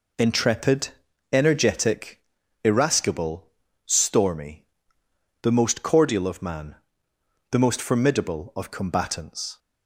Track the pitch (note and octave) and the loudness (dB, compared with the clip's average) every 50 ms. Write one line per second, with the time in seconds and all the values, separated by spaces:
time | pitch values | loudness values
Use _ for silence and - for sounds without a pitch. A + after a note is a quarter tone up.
0 | _ _ _ - A#2+ A#2 - - - B2 A2 - - C#3 C3+ C#3 - - - _ | _ _ _ 0 0 0 2 2 2 0 0 2 2 0 0 0 -2 -10 -12 _
1 | _ _ _ _ _ _ - C3+ C#3 D#3 D3+ C#3 - A2+ G2 - - A#2 G#2+ - | _ _ _ _ _ _ 0 2 4 2 2 4 2 0 2 2 -2 -2 -2 -2
2 | - - - _ _ _ _ _ _ _ _ _ - A2 G#2 A2+ C#3+ D#3+ - - | -8 -20 -20 _ _ _ _ _ _ _ _ _ 0 2 4 4 2 2 0 0
3 | - G#2 F2+ - E2+ D#2+ D#2+ F2+ _ _ _ _ _ _ _ _ _ - - - | -2 -2 -4 -2 -6 -6 -6 -10 _ _ _ _ _ _ _ _ _ -2 -2 0
4 | - - - A#2+ G2+ F#2+ E2+ D2+ D2 D2 D#2 - _ _ _ _ _ _ _ _ | 0 2 2 2 2 2 -2 -6 -10 -12 -16 -20 _ _ _ _ _ _ _ _
5 | _ _ _ _ _ _ _ _ - A#2+ A#2 A#2+ A#2 A2+ - - - - - D#3+ | _ _ _ _ _ _ _ _ -2 2 2 2 2 2 -2 -6 -2 4 4 4
6 | D#3 C#3 A#2 G2 F2+ F#2 F2 - G2 F2+ E2 D#2 D2+ D2 - _ _ _ _ _ | 4 4 2 -2 -2 -4 -6 -6 -8 -8 -8 -8 -10 -14 -16 _ _ _ _ _
7 | _ _ _ _ _ _ _ _ _ _ - B2 B2+ B2 - - - - C3 A#2+ | _ _ _ _ _ _ _ _ _ _ 0 2 2 2 0 -2 -4 -2 0 2
8 | B2 C#3+ C#3 A2+ E2+ - E2+ D#2 E2+ A#2+ _ - F#2 - - - F#2+ F2+ - F2+ | 2 2 2 0 -4 -4 -8 -8 -10 -10 _ -10 -10 -10 -8 -8 -6 -2 -2 -2
9 | F2 - - - D#2+ D#2+ _ - - - - _ _ _ _ _ _ | -2 -2 -8 -10 -10 -14 _ -12 -12 -12 -14 _ _ _ _ _ _